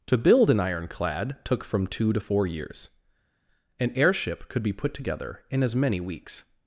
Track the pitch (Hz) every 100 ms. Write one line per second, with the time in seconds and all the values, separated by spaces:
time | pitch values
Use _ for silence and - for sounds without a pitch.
0 | - 123 139 262 190 110 92 87 85 -
1 | 87 76 117 139 - 120 - 104 95 -
2 | 110 104 - 101 95 80 - - - _
3 | _ _ _ _ _ _ _ _ 123 123
4 | 160 190 - 82 - 120 104 98 - -
5 | 131 76 67 - _ 135 127 120 139 92
6 | 90 82 - - _ _